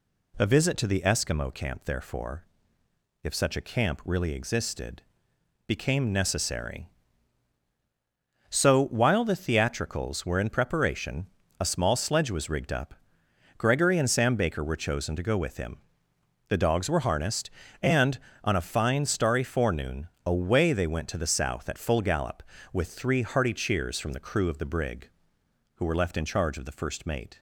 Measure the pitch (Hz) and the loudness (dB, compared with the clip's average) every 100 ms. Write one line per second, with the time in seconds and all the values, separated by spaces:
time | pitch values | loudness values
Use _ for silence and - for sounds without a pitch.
0 | _ _ _ - 104 139 170 - 104 95 | _ _ _ -2 4 4 4 -2 0 2
1 | 92 120 - 80 67 - 69 65 - 65 | 2 2 0 -2 -2 -4 -8 -6 -6 -6
2 | - 62 60 76 - _ _ _ _ _ | -6 -8 -8 -10 -14 _ _ _ _ _
3 | _ _ 92 - 82 - - - 104 69 | _ _ -6 0 -2 -2 -4 0 0 -2
4 | - 90 87 67 - 117 - - 58 - | -2 0 0 -4 -4 -4 -4 -8 -10 -12
5 | _ _ _ _ _ _ - 110 - 135 | _ _ _ _ _ _ -4 -2 0 0
6 | 123 98 95 76 - 60 58 - 80 _ | 2 2 0 0 -2 -4 -8 -12 -16 _
7 | _ _ _ _ _ _ _ _ _ _ | _ _ _ _ _ _ _ _ _ _
8 | _ _ _ _ _ - 139 135 139 113 | _ _ _ _ _ 2 6 6 4 2
9 | 123 208 226 180 - 110 113 - - - | 4 4 0 -2 2 2 2 -2 -6 -6
10 | 65 - - 90 107 - 127 165 110 67 | -6 -6 0 0 2 0 -2 0 0 -2
11 | - 67 95 _ _ _ 98 - 90 123 | -6 -8 -10 _ _ _ -4 2 2 2
12 | - 151 139 87 71 76 64 65 67 - | 0 0 0 -4 -4 -6 -4 -6 -6 -14
13 | _ _ _ _ _ _ 110 131 175 180 | _ _ _ _ _ _ 2 4 4 2
14 | 127 - 120 113 82 - 76 78 - 71 | 2 2 2 2 0 0 -4 -2 -2 -4
15 | - 80 87 107 73 - 60 - _ _ | -2 -4 -2 -2 -2 -6 -10 -12 _ _
16 | _ _ _ _ _ 98 85 82 92 165 | _ _ _ _ _ 2 4 2 2 0
17 | 123 76 85 - - - - - - 156 | 2 0 0 -4 -8 -18 -20 -2 2 4
18 | 131 131 - - - 98 82 117 117 139 | 4 0 -10 -6 0 0 2 0 2 2
19 | 143 - 113 123 127 - 117 80 65 65 | -2 0 2 2 0 2 2 2 -4 -8
20 | 80 _ - 87 90 127 170 110 82 82 | -12 _ -2 0 4 4 4 2 0 -2
21 | - 85 80 - 67 60 - - - 117 | -4 -6 -2 0 -2 -4 -8 -8 0 2
22 | 98 78 62 - - - - 92 85 - | 2 0 -2 -10 -16 -20 -6 -4 -4 -4
23 | 123 131 113 - 127 107 - 92 62 - | 0 0 0 0 0 -2 -2 -2 -2 -6
24 | 76 65 - 110 90 71 73 85 69 62 | -6 -8 -4 0 0 0 -2 -2 -2 -6
25 | - _ _ _ _ _ _ _ 82 82 | -16 _ _ _ _ _ _ _ 0 2
26 | 87 - 76 104 82 69 65 - 80 - | 0 0 -2 0 0 -2 -12 -6 -6 -6
27 | - 71 55 - | -6 -6 -8 -18